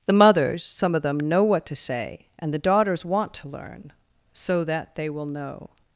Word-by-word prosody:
The 195 Hz, -, +4 dB
mothers, 205 Hz, -5 st, +6 dB
some 180 Hz, -1 st, 0 dB
of 160 Hz, -, -1 dB
them, 145 Hz, 0 st, -1 dB
know 165 Hz, +6 st, +2 dB
what 200 Hz, -6 st, +2 dB
to 150 Hz, -, -7 dB
say, 125 Hz, -3 st, -2 dB
and 155 Hz, -3 st, -5 dB
the 155 Hz, -, -2 dB
daughters 190 Hz, 0 st, +2 dB
want 200 Hz, +4 st, -2 dB
to 145 Hz, -, -10 dB
learn, 145 Hz, -, -15 dB, 0.4 s
so 180 Hz, -2 st, -1 dB
that 160 Hz, 0 st, -5 dB
they 155 Hz, -2 st, -5 dB
will 150 Hz, 0 st, -8 dB
know. 145 Hz, -1 st, -10 dB
160 Hz, 200 wpm, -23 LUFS, 150-190 Hz, 0.4 s, mothers